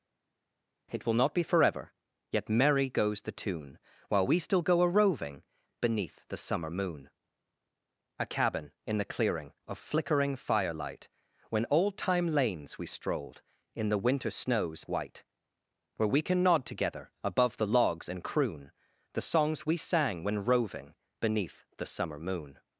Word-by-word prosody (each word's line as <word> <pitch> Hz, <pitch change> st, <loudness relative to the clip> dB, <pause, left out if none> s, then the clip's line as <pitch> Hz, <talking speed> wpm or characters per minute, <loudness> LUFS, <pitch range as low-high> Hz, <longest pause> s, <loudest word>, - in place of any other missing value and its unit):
It -, -, -6 dB
will 115 Hz, -, +2 dB
not 120 Hz, +2 st, +3 dB
be 175 Hz, -, +2 dB
forever, -, -, +3 dB, 0.4 s
yet -, -, -1 dB
merry 135 Hz, +4 st, +4 dB
goes 105 Hz, -3 st, 0 dB
the 110 Hz, -, -6 dB
tune 85 Hz, -10 st, -5 dB, 0.3 s
While 100 Hz, -2 st, +3 dB
we 175 Hz, -, +4 dB
still 180 Hz, +2 st, +3 dB
go 175 Hz, +1 st, +4 dB
a 175 Hz, -, +6 dB
roving 175 Hz, -, +2 dB, 0.4 s
beneath 110 Hz, -8 st, -2 dB
the -, -, -5 dB
summer 80 Hz, -1 st, 0 dB
moon: 85 Hz, -7 st, -5 dB, 1.1 s
A -, -, -1 dB
cabin, 75 Hz, -2 st, -1 dB, 0.2 s
in 110 Hz, 0 st, 0 dB
the 105 Hz, -, -2 dB
clearing, -, -, -1 dB, 0.2 s
of -, -, -7 dB
flickering 145 Hz, -3 st, 0 dB
firelight 95 Hz, -10 st, -2 dB, 0.4 s
When 110 Hz, +1 st, +1 dB
old 190 Hz, +7 st, +3 dB
time 180 Hz, -4 st, +1 dB
lanes 115 Hz, -, -1 dB
we -, -, -5 dB
strolled 70 Hz, -, -4 dB, 0.3 s
in 110 Hz, -1 st, -1 dB
the 105 Hz, -2 st, +1 dB
winter 130 Hz, +3 st, +1 dB
snows 105 Hz, -11 st, 0 dB
white: -, -, -4 dB, 0.8 s
Where 110 Hz, -1 st, +1 dB
we 150 Hz, +2 st, +4 dB
can 180 Hz, +1 st, +2 dB
nod 175 Hz, -7 st, +4 dB
together -, -, -4 dB
above 125 Hz, -2 st, +2 dB
the 110 Hz, -, 0 dB
logs 110 Hz, -8 st, +2 dB
and 90 Hz, -1 st, -6 dB
croon 70 Hz, -1 st, -2 dB, 0.4 s
The -, -, -1 dB
songs 155 Hz, -1 st, +2 dB
we 160 Hz, -, +3 dB
sang 145 Hz, -, +2 dB
when 105 Hz, 0 st, -1 dB
roving 120 Hz, -3 st, 0 dB, 0.2 s
beneath 110 Hz, -5 st, -2 dB
the -, -, -5 dB
summer 80 Hz, -4 st, 0 dB
moon. 80 Hz, -5 st, -6 dB
110 Hz, 155 wpm, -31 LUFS, 90-150 Hz, 1.1 s, a